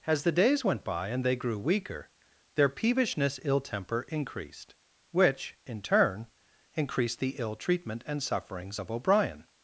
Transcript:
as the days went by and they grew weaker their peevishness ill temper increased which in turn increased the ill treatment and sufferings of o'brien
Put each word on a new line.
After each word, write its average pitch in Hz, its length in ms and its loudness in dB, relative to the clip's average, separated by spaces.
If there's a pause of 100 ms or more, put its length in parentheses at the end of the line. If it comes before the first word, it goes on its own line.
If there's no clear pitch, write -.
as 156 160 2
the 175 80 2
days 226 320 4
went 151 200 0
by 92 260 -2
and 127 140 -2
they 127 120 4
grew 120 240 -2
weaker 123 500 -2 (460)
their 143 140 6
peevishness 220 760 0
ill 139 180 2
temper 110 480 -4
increased 98 680 -8 (360)
which 165 540 2
in 113 160 -8
turn 117 460 2 (460)
increased 131 460 -2
the 131 180 -2
ill 110 180 -4
treatment 143 520 -2
and 147 160 -4
sufferings 95 560 -4
of 92 120 -6
o'brien 123 560 2 (180)